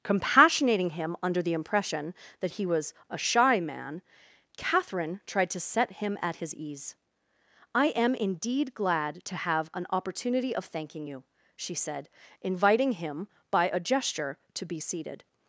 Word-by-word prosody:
Compassionating 230 - +6
him 165 +1 -5
under 180 0 0
the 170 -1 -1
impression 165 -1 -2 0.3
that 185 -3 -3
he 200 +2 -4
was 165 -4 -1 0.2
a - - -7
shy 240 -1 +5
man, 155 0 -8 0.6
Catherine 190 - -1
tried 190 -2 +1
to 185 - -3
set 230 +6 0
him 205 0 -4
at 170 -2 -2
his 165 -3 -7
ease. 145 -2 -10 0.8
"I 280 - +6
am 240 -1 +2
indeed 235 - -2
glad 175 -5 -1
to 185 - -7
have 160 -3 -1
an 180 -1 -5
opportunity 240 +7 -2
of - - -4
thanking 155 -1 -9
you," 140 -3 -11 0.3
she - - -7
said, - - -5 0.3
inviting 205 +8 +4
him 170 -1 -7 0.2
by 175 +1 +4
a 180 - -1
gesture 170 - -1 0.2
to 190 - -5
be 170 -2 -7
seated. 160 +1 -7
180 Hz, 155 wpm, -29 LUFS, 160-220 Hz, 0.8 s, Compassionating